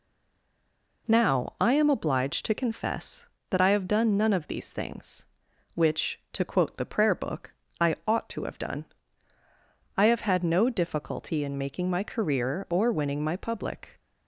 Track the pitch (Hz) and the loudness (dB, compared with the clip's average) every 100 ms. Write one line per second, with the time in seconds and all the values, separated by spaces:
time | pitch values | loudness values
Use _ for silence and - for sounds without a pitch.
0 | _ _ _ _ _ _ _ _ _ _ | _ _ _ _ _ _ _ _ _ _
1 | - 226 196 135 - _ 202 285 302 262 | 2 4 4 2 -2 _ 2 4 4 2
2 | 156 131 135 - - 214 240 - 98 69 | 2 2 0 -4 -4 -2 -2 -2 -4 -4
3 | - - - _ _ 185 190 208 185 208 | -8 -16 -20 _ _ 0 2 2 0 0
4 | 233 202 220 190 - - - - - - | 2 2 2 0 -2 -6 -6 -8 -8 -8
5 | - - - _ _ _ _ - 160 156 | -12 -14 -18 _ _ _ _ 0 2 2
6 | - - _ - - - 165 - 127 - | -6 -8 _ -6 -2 0 0 -2 -6 0
7 | 214 190 - - - _ _ _ 170 - | 0 0 -4 -6 -10 _ _ _ -2 0
8 | - 226 - - - - - 147 - _ | 0 -2 -2 -6 -6 -6 -6 -6 -10 _
9 | _ _ _ _ _ _ _ _ _ - | _ _ _ _ _ _ _ _ _ 2
10 | 214 233 - 180 170 165 240 226 170 151 | 4 4 2 2 2 2 2 2 -2 -2
11 | - 131 - 151 143 139 139 - 180 180 | -4 -8 -2 -2 -2 -2 -4 -2 -2 -2
12 | 208 - 175 139 123 160 196 180 233 175 | -2 -4 0 0 0 -2 -2 0 2 0
13 | 143 143 151 180 - 233 - - - - | -2 -2 -2 -2 -4 -4 -4 -8 -14 -20
14 | _ _ | _ _